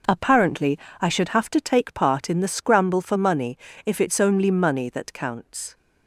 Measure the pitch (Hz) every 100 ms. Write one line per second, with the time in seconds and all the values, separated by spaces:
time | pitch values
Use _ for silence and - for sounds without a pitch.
0 | - 190 - 262 180 - 143 147 - -
1 | 170 - 180 226 220 311 - 247 - -
2 | 143 135 - 170 190 - - 214 185 180
3 | - 202 196 156 120 127 - - - 208
4 | 185 - 202 196 196 185 175 131 123 -
5 | - - 131 117 - - - - _ _